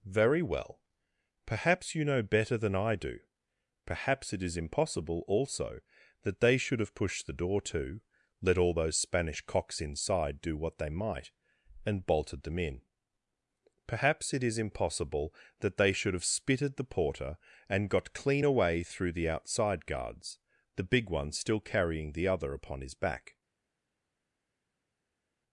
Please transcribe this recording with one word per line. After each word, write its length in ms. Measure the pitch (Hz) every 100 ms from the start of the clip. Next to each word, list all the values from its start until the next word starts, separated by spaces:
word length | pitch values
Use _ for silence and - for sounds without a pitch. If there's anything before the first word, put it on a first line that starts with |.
"Very 360 | 98 101 113 160
well, 400 | 139 69 - - _ _ _ _ _ _
perhaps 480 | - 113 165 180 -
you 100 | 156
know 200 | 147 135
better 340 | 104 110 110 117
than 160 | 107
I 220 | 95 110
do; 240 | 98 69 57 _ _ _ _ _ _
perhaps 480 | - 87 - 135 -
it 80 | 95
is 160 | 90 85
impossible 680 | 82 - 160 - 78 85 -
also 540 | 101 135 - 58 55 _ _ - _
that 180 | 101 95
they 180 | 120 131
should 220 | - 117
have 160 | 104
pushed 320 | - 98 - -
the 60 |
door 280 | 71 87 101
to, 380 | - 85 67 98 _ _ _ _
let 160 | 92 90
all 160 | 87
those 240 | 82 80 -
Spanish 440 | - 87 82 76
cocks 400 | - 95 - -
inside 600 | 76 71 - 95 76 71
do 140 | 85
what 240 | 76 80 -
they 100 | 78
might, 420 | 80 110 73 - _ _ _ _ -
and 220 | - 101 92
bolted 360 | 78 73 71
them 160 | 76 85
in; 240 | 82 64 _ _ _ _ _ _ _ _ _ _ -
perhaps 460 | 113 135 156 -
it 100 | 139
is 140 | 123 113
impossible 760 | 107 - 90 - 76 73 76 - - _
that 180 | 101 -
they 140 | 98
should 220 | 95 104
have 120 | 90
spitted 520 | - - - 131 143 139
the 80 |
porter 520 | 127 - 76 - 67 78 - - _
and 220 | 98 104
got 240 | 92 -
clean 320 | - 139 143
away 400 | 143 127 87 85
through 300 | 87 - 90
the 140 | 85 80
outside 600 | 80 - - 104 90 -
guards, 500 | 67 60 - - - _ _ _
the 80 | -
big 260 | 92 127 104
one 220 | 78 71
still 280 | - - 107
carrying 540 | - 107 85 78 78
the 140 | 71 92
other 260 | 92 71
upon 280 | 69 - 67
his 120 | 67
back. 420 | - 90 62 - _ _ _ _ _ _ _ _ _ _ _ _ _ _ _ _ _ _ _ _ _ _